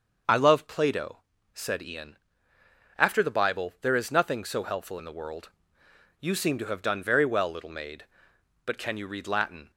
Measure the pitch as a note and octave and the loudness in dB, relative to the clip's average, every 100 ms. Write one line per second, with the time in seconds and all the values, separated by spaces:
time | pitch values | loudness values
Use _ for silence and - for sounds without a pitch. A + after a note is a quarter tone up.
0 | _ _ - A#2+ C#3+ D#3 - - D3+ F#2+ | _ _ 2 6 8 8 2 2 2 2
1 | - - _ _ _ - - F#2 E2 E2 | -6 -12 _ _ _ -10 -4 -4 -6 -12
2 | D2+ - _ _ _ _ _ _ _ - | -12 -18 _ _ _ _ _ _ _ 0
3 | G3+ - D#3+ A2 G2 F#2+ F2+ _ C3 B2+ | 2 2 0 2 2 0 -6 _ 0 0
4 | A2 D#3 F3 B2 G2 A#2 F#2 G2 - F2+ | 2 0 2 -4 -4 -6 -4 -6 -6 -10
5 | E2 D#2+ D#2 D#2+ - _ _ _ _ - | -10 -10 -8 -10 -14 _ _ _ _ -20
6 | _ _ D3+ F#3+ F3 B2+ G#2+ G2 A2 G2+ | _ _ -4 0 0 -2 -4 -4 -2 -2
7 | F#2+ B2+ C#3+ A2 F2+ E2 E2 D#2+ D2 D2+ | 2 2 4 2 0 -4 -10 -10 -10 -12
8 | - _ _ _ _ _ - A#2+ A#2+ G#2+ | -20 _ _ _ _ _ -6 -4 -4 -6
9 | G2 G2+ F#2+ G2+ G#2 E2+ C#2+ | -6 -6 -2 0 0 -6 -20